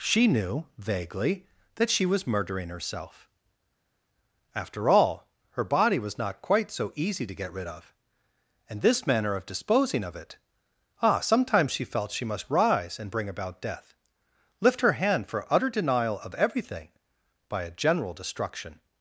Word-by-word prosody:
She 235 +3 +5
knew, 120 - 0
vaguely, 105 - -3 0.3
that 230 +1 +2
she 190 -5 +4
was 195 +1 +1
murdering 95 -5 -2
herself. 85 0 -9 1.2
After - - -5
all, - - +5 0.2
her - - -1
body - - +3
was 105 -1 -6
not 100 - -5
quite 210 0 +2
so 210 - -4
easy 160 -2 -2
to 95 -3 -10
get 95 -3 -7
rid 95 +1 -7
of. 85 0 -12 0.8
And 105 -1 -9
this 250 +1 +4
manner 110 -6 +2
of 95 0 -8
disposing 235 - +1
of - - -9
it, - - -14 0.6
ah, - - +4
sometimes 220 - +4
she 130 - -2
felt 105 -2 -4
she 115 +1 -4
must 105 -4 -6
rise 85 +3 +2
and 105 -2 -8
bring 110 -1 -3
about 95 -2 -8
death, - - -8 0.7
lift 250 +3 +5
her 240 - +6
hand 200 0 +1
for - - -6
utter 265 0 +4
denial 125 - 0
of - - -12
everything, - - -2 0.6
by 100 -3 -3
a 85 - -9
general 150 - +1
destruction. - - -7
115 Hz, 160 wpm, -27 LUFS, -, 1.2 s, her